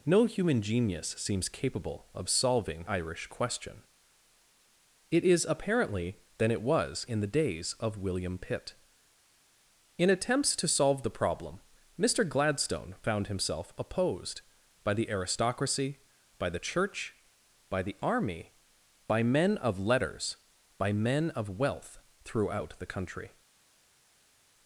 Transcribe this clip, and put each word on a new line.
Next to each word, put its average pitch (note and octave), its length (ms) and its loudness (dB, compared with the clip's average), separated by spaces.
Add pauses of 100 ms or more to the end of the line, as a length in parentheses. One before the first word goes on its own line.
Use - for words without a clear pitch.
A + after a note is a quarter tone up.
No G3 200 8
human D#3+ 380 2
genius G#2 460 0
seems - 400 -2
capable - 640 -6
of - 160 -6
solving F#2+ 580 0
Irish F2 440 -4
question. - 560 -6 (1300)
It E3 140 4
is F3 220 4
apparently C#3+ 760 -2 (140)
than A2+ 140 4
it A2 100 0
was A2+ 440 0
in A2 160 -2
the G2+ 80 -2
days G2+ 460 -2
of G#2+ 220 -4
William F2+ 400 -2
Pitt. - 380 -6 (1200)
In F3+ 140 4
attempts B3 460 2
to F3 120 -2
solve C#3 340 4
the - 80 0
problem, E2+ 500 -2 (360)
Mister A#3 280 2
Gladstone C3+ 760 0
found G#2 280 0
himself F2+ 500 -4
opposed A#2+ 600 -2 (420)
by G#2 100 2
the G#2+ 160 0
aristocracy, B2 920 -2 (360)
by F#2 120 0
the F2 100 -4
Church, - 580 -4 (540)
by F#2+ 140 0
the G2 180 -4
army, D3+ 520 -2 (540)
by A2 160 4
men D#3 360 4
of G2+ 200 0
letters, G#2 580 0 (420)
by G2+ 140 0
men B2+ 380 2
of G#2+ 180 -4
wealth G2+ 500 -4 (240)
throughout G2+ 560 -2
the F#2 80 -8
country. - 480 -8 (1300)